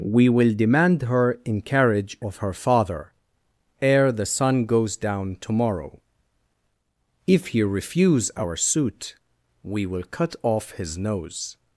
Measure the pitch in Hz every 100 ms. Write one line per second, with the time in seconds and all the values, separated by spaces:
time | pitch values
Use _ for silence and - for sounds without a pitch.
0 | 92 113 123 120 120 107 110 139 180 170
1 | 123 123 123 120 - 104 - 139 127 104
2 | 101 - 107 - 101 92 - 120 98 80
3 | 73 _ _ _ _ _ _ _ 135 135
4 | 135 113 101 - 135 131 113 117 110 -
5 | 104 101 95 90 - 110 117 92 71 -
6 | _ _ _ _ _ _ _ _ _ _
7 | _ _ - 185 - 117 104 98 - 165
8 | 185 139 101 - 87 82 - 160 127 -
9 | - - _ _ _ _ 90 104 95 92
10 | 90 - 170 - 123 110 - - 85 82
11 | 104 104 80 - - - _